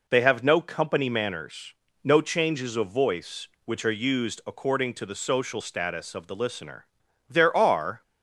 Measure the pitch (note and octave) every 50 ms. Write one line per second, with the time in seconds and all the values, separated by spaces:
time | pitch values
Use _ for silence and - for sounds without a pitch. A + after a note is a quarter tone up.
0 | _ _ B2+ B2 A#2+ C3+ C3 - B2 C#3 D#3 F3 E3 - - - D#3 D3+ - D3+
1 | C3+ B2+ A#2 A2+ G#2+ G2+ F2+ E2 D2+ - - - - - _ _ _ _ _ _
2 | _ B2 C#3+ D#3 D#3 - - F3 D#3+ D#3+ D#3+ C3 C3 A#2+ A2 A2+ G#2+ F#2 G2 B2+
3 | C#3 A#2 F2+ E2+ - - - - - _ _ _ _ - A#2 A2 - A2+ A2 G#2
4 | A#2+ C3+ C3+ B2+ A#2+ G#2+ - - _ G#2+ - - - C3+ C3+ C3 C3 B2 A2+ -
5 | A#2 F#2+ G2+ - - - C3+ B2+ C3 - - G#2+ - - - F#2 F2 F2 E2+ E2
6 | E2 - - G2 E2+ - G2 G2 A#2+ A#2+ - - - D2 C2 - _ _ _ _
7 | _ _ _ _ _ _ B2 E3 D#3+ E3+ - F#3 A3+ E3+ G2+ D#2+ D2+ F2+ A#2 -
8 | _ _ _ _